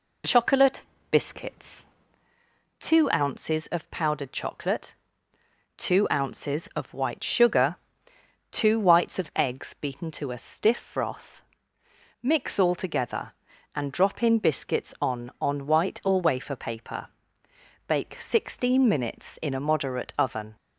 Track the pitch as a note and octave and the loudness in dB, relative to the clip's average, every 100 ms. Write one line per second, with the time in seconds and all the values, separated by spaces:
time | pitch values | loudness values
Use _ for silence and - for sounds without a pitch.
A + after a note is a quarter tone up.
0 | _ _ - A#3+ - C4 C4+ - _ _ | _ _ 2 2 4 4 4 2 _ _
1 | _ - - - - _ - - - _ | _ 2 2 -4 -10 _ -6 -6 -8 _
2 | _ _ _ _ _ _ _ _ - D#4+ | _ _ _ _ _ _ _ _ 2 4
3 | D4+ D#3 C#3+ - - D#3 - D#3+ - - | 4 2 0 -2 -4 -2 -2 -6 -8 -4
4 | D#3+ D3 C#3 - - - F3 - - _ | -2 -2 -6 -6 -8 -6 -4 -4 -6 _
5 | _ _ _ _ _ _ _ - - F3+ | _ _ _ _ _ _ _ -6 2 2
6 | G#3 D3 C#3 - - D3 - - C3+ C3 | 2 0 -2 -4 -2 -4 -2 -6 -8 -4
7 | C3 - - - A#3+ D3 C3+ F3+ _ _ | -4 -4 -6 2 4 4 2 -2 _ _
8 | _ _ _ _ _ - A3 A3+ F#3+ E3+ | _ _ _ _ _ 2 2 4 6 6
9 | - - E3+ - C3+ C3 - - C#3+ - | 4 -2 -2 -2 -2 -2 -8 -6 -6 -6
10 | E3 - C#3 B2 - - G#3+ A#3+ - C3+ | -6 -6 -6 -4 -6 0 0 0 -6 -4
11 | A2 - - - _ _ _ _ _ _ | -4 -6 -16 -20 _ _ _ _ _ _
12 | _ _ B3 D#4 - - F3+ F3 F3+ D3 | _ _ 0 0 0 2 2 2 -2 -2
13 | B2 - - _ _ _ _ D3 C#3+ - | -2 -6 -8 _ _ _ _ -6 -6 0
14 | G3 - A#3 A3+ E3+ - - D#3 - - | 0 2 2 4 2 0 -2 -4 -4 -4
15 | C#3 A#2+ A#2+ _ D3 C#3+ C#3 D#3 F#3 - | -4 -4 -10 _ -2 -2 0 0 0 -2
16 | F#3+ F#3+ E3 B2+ - C#3 - A2+ - A#2 | 0 2 2 0 -6 -8 -6 -8 -8 -10
17 | - _ _ _ _ _ - _ - D3+ | -10 _ _ _ _ _ -20 _ -2 -2
18 | - - - A3+ - - B3 C4 B3+ D3 | -2 -8 0 0 0 -2 2 4 4 2
19 | A#2+ - - - C#3+ C3 D3 D#3 C3+ B2+ | -2 -4 -6 -4 -4 -2 0 0 0 -4
20 | - - C3+ A2+ G#2+ A2 _ | -4 -2 -2 -2 -10 -16 _